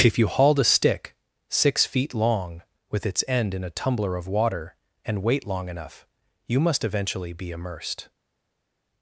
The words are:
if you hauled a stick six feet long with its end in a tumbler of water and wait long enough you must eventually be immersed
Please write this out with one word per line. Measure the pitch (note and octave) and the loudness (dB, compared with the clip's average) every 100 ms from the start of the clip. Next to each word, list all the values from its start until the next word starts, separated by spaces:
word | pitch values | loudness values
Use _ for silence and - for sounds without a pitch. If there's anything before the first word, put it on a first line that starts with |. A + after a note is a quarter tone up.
if | A#2 - | 2 4
you | |
hauled | G#2+ - C#3 C#3+ | 2 4 4 6
a | |
stick | B2 - C#3 G2+ - _ _ _ _ | 4 4 2 0 -6 _ _ _ _
six | - C#3+ - | 2 2 2
feet | - C3 C#3 | 0 0 -2
long | A2+ A2+ G#2+ F2 E2+ - _ _ | 0 2 0 -4 -10 -16 _ _
with | G#2+ | -2
its | G#2 - - | 0 -2 0
end | B2+ G#2+ | 0 0
in | F#2 | -2
a | F2+ | -4
tumbler | - C3+ A#2+ G2+ | -2 -2 0 0
of | F2+ F2 | -2 -2
water | G2+ A2+ F#2 E2 _ _ _ | 0 0 0 -8 _ _ _
and | - G#2 | -4 0
wait | G#2 C#3 | 0 0
long | - F#2+ F#2 | 0 -4 -4
enough | F2 D2 - _ _ _ _ - | -8 -10 -14 _ _ _ _ -2
you | B2 | 2
must | E3 C#3+ | 2 2
eventually | A2+ G2+ G2 F#2+ F2 | 0 0 -2 -4 -6
be | F2 F2+ | -6 -6
immersed | E2+ F2 E2 - - - _ _ _ _ _ _ _ _ _ | -6 -6 -8 -8 -10 -12 _ _ _ _ _ _ _ _ _